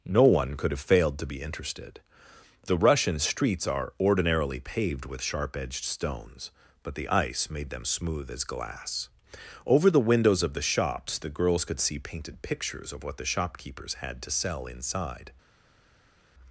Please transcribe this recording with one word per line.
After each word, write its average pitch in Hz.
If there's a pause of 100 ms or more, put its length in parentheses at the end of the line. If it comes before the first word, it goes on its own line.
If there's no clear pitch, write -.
No 104
one 73
could 76
have 71
failed 78
to 71
be 69
interested. - (640)
The 92
Russian 98
streets -
are 69
ordinarily 82
paved 73
with 65
sharp 71
edged 65
stones, 64 (320)
but 71
the 71
ice 76
made 73
them 60
smooth 76
as 62
glass. - (580)
Over 156
the 151
windows 110
of 71
the -
shops -
the 80
girls 87
could -
see -
painted -
pictures -
of 71
what 69
the 64
shopkeepers -
had 64
to -
sell 69
inside. 62 (1200)